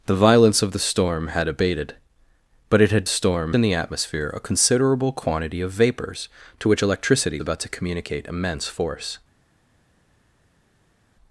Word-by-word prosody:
The 95 Hz, -, +1 dB
violence 110 Hz, +1 st, +6 dB
of 105 Hz, -, -2 dB
the 100 Hz, -, -5 dB
storm 85 Hz, -4 st, 0 dB
had 80 Hz, +1 st, -2 dB
abated, 80 Hz, -3 st, -2 dB, 0.8 s
but 110 Hz, -, +6 dB
it 105 Hz, -, +7 dB
had 105 Hz, -2 st, +1 dB
storm 85 Hz, -4 st, 0 dB
in -, -, +4 dB
the 110 Hz, -4 st, +2 dB
atmosphere 75 Hz, -2 st, -4 dB
a -, -, -9 dB
considerable 130 Hz, +1 st, +3 dB
quantity 80 Hz, -, -5 dB
of 90 Hz, +1 st, -5 dB
vapors, 115 Hz, +4 st, -1 dB, 0.3 s
to -, -, 0 dB
which 105 Hz, -, +3 dB
electricity 100 Hz, -2 st, +1 dB
about -, -, -5 dB
to -, -, -6 dB
communicate 85 Hz, -5 st, -7 dB
immense 85 Hz, -3 st, -5 dB
force. -, -, -6 dB
95 Hz, 145 wpm, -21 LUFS, 85-110 Hz, 0.8 s, it